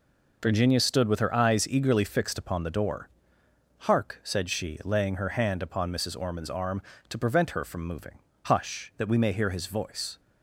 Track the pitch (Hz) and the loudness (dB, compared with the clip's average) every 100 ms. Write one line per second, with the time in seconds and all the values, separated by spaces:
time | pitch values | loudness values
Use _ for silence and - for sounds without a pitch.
0 | _ _ _ _ 117 107 127 127 - 135 | _ _ _ _ 2 4 6 4 4 2
1 | 110 107 110 120 117 110 - 135 135 110 | 4 2 2 4 4 4 2 0 4 2
2 | 101 - 107 - - 90 82 101 104 73 | 2 -2 -2 -6 -4 -4 -2 -2 -2 -4
3 | - _ _ _ _ _ _ _ - 180 | -12 _ _ _ _ _ _ _ 0 2
4 | - - - 104 90 - 85 78 90 104 | 0 -14 -4 -2 -2 -4 -6 -8 -2 0
5 | 98 92 95 - 110 92 - 95 87 87 | 0 -2 -2 0 0 -2 -4 -4 -2 -2
6 | 87 82 90 87 78 92 92 98 - - | -6 -6 -6 -6 -6 -4 -2 -4 -6 -20
7 | _ 117 120 151 170 - 73 87 85 82 | _ -2 2 2 2 -2 -6 -6 -6 -6
8 | - - _ _ - 117 - - - - | -10 -18 _ _ 0 0 0 -12 -12 -6
9 | 104 117 113 95 104 90 90 104 95 - | 0 2 2 2 0 -2 -4 -4 -4 -8
10 | - - _ _ | -10 -12 _ _